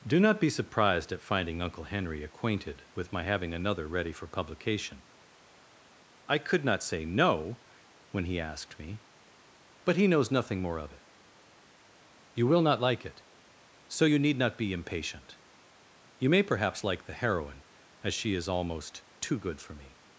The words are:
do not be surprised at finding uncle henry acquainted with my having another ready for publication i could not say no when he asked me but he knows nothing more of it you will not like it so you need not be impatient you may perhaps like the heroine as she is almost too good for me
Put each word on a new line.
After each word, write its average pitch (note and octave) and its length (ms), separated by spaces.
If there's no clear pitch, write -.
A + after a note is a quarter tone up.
do D3 140
not G#3 220
be D#3 80
surprised G2 640
at F2+ 100
finding F2 400
uncle F2 220
henry D#2+ 400
acquainted F2+ 640
with - 160
my F2+ 100
having F2+ 320
another F2 340
ready E2+ 240
for D#2+ 140
publication G2 800
i D3 120
could D3 260
not G#2 160
say D#2+ 240
no G2 540
when F#2 160
he F2 140
asked D#2 400
me E2 240
but F3 120
he G3+ 100
knows D3 240
nothing A#2 280
more E2+ 200
of D2 120
it - 120
you A#2+ 140
will E3 160
not C#3 180
like B2 240
it - 160
so - 180
you D3+ 140
need C#3+ 200
not B2 200
be G#2 140
impatient - 640
you C3 120
may F#3+ 140
perhaps A2 400
like F#2+ 220
the - 140
heroine D2+ 460
as G2+ 120
she G#2 200
is F2+ 140
almost F2 540
too - 180
good F#2 220
for - 160
me C#2+ 240